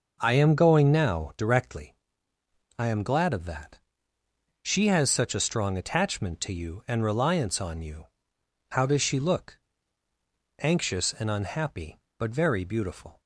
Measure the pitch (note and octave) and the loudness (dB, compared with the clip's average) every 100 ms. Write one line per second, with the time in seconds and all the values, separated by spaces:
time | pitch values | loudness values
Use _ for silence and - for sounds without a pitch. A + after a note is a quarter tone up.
0 | _ _ A2+ B2+ D3+ D3+ E3+ D#3 C#3+ D#3 | _ _ 2 4 4 6 6 8 6 4
1 | C#3+ E2 D#2 - A2 B2 - - - _ | 2 0 -4 -4 0 0 0 -16 -16 _
2 | _ _ _ _ _ _ _ - A#2 G#2+ | _ _ _ _ _ _ _ -6 -2 -2
3 | G2+ C#3+ F3+ G#2+ E2+ D2+ - - _ _ | 0 0 0 -2 -6 -12 -14 -20 _ _
4 | _ _ _ _ _ _ - F#3 G#3 F3+ | _ _ _ _ _ _ -2 2 4 4
5 | C3+ - A#2+ G#2 - A#2 G2 F#2 - E3 | 2 2 0 -2 -2 -2 -2 -2 -2 -2
6 | G3+ - F2 E2 - F2 E2 F2+ - A#2 | 0 -2 -6 -6 -6 -6 -8 -10 -4 -2
7 | A2 G#2 C#3+ F3+ A2 - F2 E2 D#2 D#2+ | 0 2 2 0 -2 -4 -6 -6 -10 -12
8 | - _ _ _ _ _ _ - C3 C#3+ | -16 _ _ _ _ _ _ -2 0 0
9 | - C3+ D3+ E3+ - - _ _ _ _ | 0 -2 0 -2 -4 -20 _ _ _ _
10 | _ _ _ _ _ _ C#3+ F3 - F#2 | _ _ _ _ _ _ 0 0 0 -2
11 | - - A2 G#2 G2 D#3 D3+ - D#2 - | -4 -4 -4 -2 -4 -4 -6 -6 -14 -16
12 | _ _ A2+ B2+ E3+ G#2 F2+ A2 G2 - | _ _ -6 0 0 0 -2 -4 -4 -8
13 | - - | -20 -20